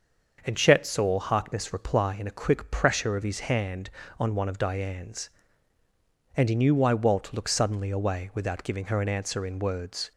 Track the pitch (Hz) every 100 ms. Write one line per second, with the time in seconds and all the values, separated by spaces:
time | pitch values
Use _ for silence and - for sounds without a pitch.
0 | _ _ _ _ - 110 - 143 - -
1 | 98 95 - 107 - 107 - 95 - 120
2 | 98 98 101 - - 143 - - 139 -
3 | 113 101 104 95 - 120 98 92 98 -
4 | - - 113 101 98 95 95 95 95 92
5 | 87 113 - _ _ _ _ _ _ _
6 | _ _ _ - 117 113 131 147 127 113
7 | 113 98 - 113 - - 107 104 98 98
8 | 101 92 92 107 98 90 - 98 95 107
9 | 101 101 98 104 95 95 98 92 87 -
10 | -